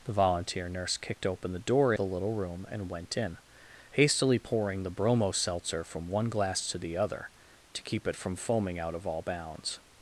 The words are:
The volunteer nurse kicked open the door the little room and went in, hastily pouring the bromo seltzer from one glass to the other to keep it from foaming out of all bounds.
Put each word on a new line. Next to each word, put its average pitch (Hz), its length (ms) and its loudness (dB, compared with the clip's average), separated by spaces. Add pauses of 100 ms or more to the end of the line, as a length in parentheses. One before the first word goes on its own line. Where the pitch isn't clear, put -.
The 117 80 -4
volunteer 90 540 2
nurse 90 300 -4
kicked - 280 -6
open 92 280 -2
the 90 60 -4
door 123 340 4
the 104 100 2
little 95 300 0
room 95 380 -4
and 101 180 -6
went 87 280 -6
in, 101 200 -2 (560)
hastily 135 460 6
pouring 101 440 0
the 90 80 -4
bromo 104 400 4
seltzer 87 540 -2
from 85 240 -8
one 107 200 0
glass 101 400 0
to 90 100 -6
the 85 180 -4
other - 340 -2 (420)
to - 100 -10
keep - 240 -2
it 90 100 0
from 92 200 -4
foaming 98 420 0
out 82 160 -4
of 92 120 -6
all 82 180 -4
bounds. 82 540 -6 (220)